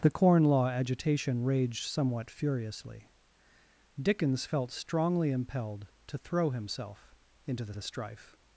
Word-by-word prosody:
The 155 - +7
Corn 175 0 +7
Law 140 -4 +6
agitation 130 0 0
raged 130 -3 +1
somewhat 125 -6 -2
furiously. 125 -8 -5 0.9
Dickens 140 -8 +1
felt 130 -5 -2
strongly 165 +2 0
impelled 120 -6 -4 0.2
to 145 - -7
throw 175 +1 0
himself 115 -6 -8 0.3
into 120 -3 -4
the 105 -2 -10
the 105 -1 -10
strife. - - -9
130 Hz, 125 wpm, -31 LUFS, 120-150 Hz, 0.9 s, The